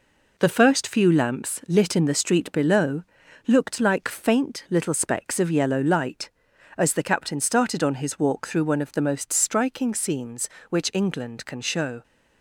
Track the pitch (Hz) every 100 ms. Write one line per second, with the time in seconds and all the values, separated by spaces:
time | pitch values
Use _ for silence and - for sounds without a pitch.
0 | _ _ _ _ 180 - 247 269 - 226
1 | 190 160 120 127 - - - 180 190 180
2 | 147 143 - 180 143 160 147 202 143 143
3 | - _ _ - - 254 - - 214 190
4 | - - - 233 277 - - 175 165 151
5 | - 123 - - 175 156 135 135 139 175
6 | 127 - - _ _ _ - - 170 -
7 | - 180 - 147 - 240 240 160 147 135
8 | 143 - 147 - - 170 156 147 143 -
9 | 147 139 - - - 214 254 - 254 214
10 | - 143 120 117 - - - 170 - 190
11 | 196 143 120 117 - 123 - 170 143 117
12 | _ _ _ _